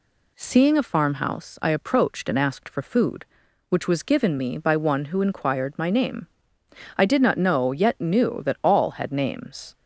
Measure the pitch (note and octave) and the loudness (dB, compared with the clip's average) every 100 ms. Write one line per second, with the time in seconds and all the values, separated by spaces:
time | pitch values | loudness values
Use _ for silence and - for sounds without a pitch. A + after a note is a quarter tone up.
0 | _ _ _ _ - B3 C#4 D4+ B3+ D#3+ | _ _ _ _ 2 4 6 2 0 0
1 | D3 C#3 - - - - D#3+ D#3 - B3+ | 0 0 -4 -6 -12 -6 -2 -2 0 0
2 | F3+ - - C3+ C#3 - - - - B3 | 0 -2 -4 0 -2 -4 -10 -10 -2 0
3 | F3 - - _ _ _ _ F3+ - E3+ | 0 -4 -18 _ _ _ _ -2 0 -4
4 | - D4+ G3 C#3 B2+ D#3 D#3+ D#3 D#3 C#3 | 0 0 2 -2 -4 -2 0 2 2 0
5 | C#3+ F#3+ G3 - C#3 C3+ C3+ - E3+ A3 | -2 -2 -2 -2 -2 -2 -4 -4 -2 0
6 | A#3 - - _ _ _ _ - - - | -2 -6 -14 _ _ _ _ -20 -10 0
7 | G3 C#4 A#3+ - F#3 D3 B2+ C#3 G#3+ - | 2 4 4 4 2 2 0 2 0 0
8 | E3 G3+ F#3+ - C#3 - D#3+ F#3+ F2+ - | 0 2 0 -2 -4 0 2 2 2 -4
9 | C#3 C#3 C3+ - - - - _ | -4 -2 -2 -4 -12 -16 -18 _